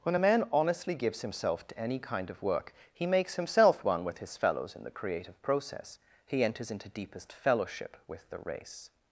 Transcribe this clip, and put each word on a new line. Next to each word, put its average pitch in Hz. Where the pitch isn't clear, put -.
When 170
a 175
man 202
honestly 170
gives 117
himself 95
to -
any 123
kind 95
of 92
work 95
he -
makes 185
himself 180
one 90
with 87
his -
fellows 76
in -
the 60
creative 92
process; -
he 131
enters 110
into 101
deepest -
fellowship -
with -
the -
race. -